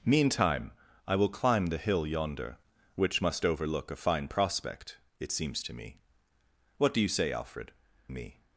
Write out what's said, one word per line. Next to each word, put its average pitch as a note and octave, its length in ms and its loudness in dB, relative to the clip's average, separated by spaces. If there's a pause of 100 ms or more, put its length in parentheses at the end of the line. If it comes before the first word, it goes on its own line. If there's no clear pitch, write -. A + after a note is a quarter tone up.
Meantime F#2+ 640 4 (360)
I F#2+ 80 2
will G2 140 4
climb G#2 380 2
the E2 100 -2
hill E2+ 300 0
yonder, D2 500 -4 (380)
which F#2 260 0
must F2 240 0
overlook D#2 460 0
a D2 40 -4
fine D2+ 320 0
prospect, - 720 -2 (220)
it C#2+ 120 -6
seems C#2+ 320 -4
to C2+ 100 -10
me. A1+ 240 -12 (800)
What C#3+ 160 4
do A#2+ 60 4
you G2+ 80 4
say, D#2+ 240 0
Alfred? A#1+ 400 -8 (360)
Me?" B1 340 -12 (140)